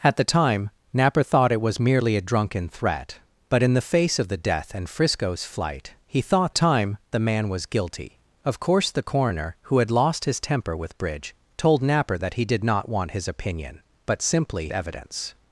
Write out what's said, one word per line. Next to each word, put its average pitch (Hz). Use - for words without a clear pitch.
At -
the 135
time 117
Napper 135
thought 127
it 110
was 110
merely 120
a 98
drunken 101
threat; 78
but 120
in 123
the 123
face 170
of 104
the 98
death 80
and 90
Frisco's 104
flight 73
he 135
thought 185
time 110
the 113
man 110
was 92
guilty. 85
Of 139
course 190
the -
Coroner, 90
who 135
had 117
lost 135
his 135
temper 117
with 80
Bridge, 76
told 151
Napper 139
that 90
he 120
did 107
not 110
want 101
his 90
opinion, 80
but 110
simply 98
evidence. -